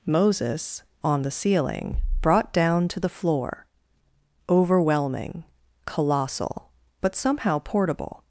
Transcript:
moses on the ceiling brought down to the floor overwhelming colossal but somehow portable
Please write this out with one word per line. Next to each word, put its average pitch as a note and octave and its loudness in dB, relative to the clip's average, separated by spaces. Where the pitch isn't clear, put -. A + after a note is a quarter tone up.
moses D#3+ 0
on D3 0
the C3+ -4
ceiling - -2
brought F#3 2
down E3+ 2
to E3+ -6
the F3 -4
floor D3+ -2
overwhelming E3 2
colossal - -2
but F#3+ 0
somehow A#3+ -2
portable - -4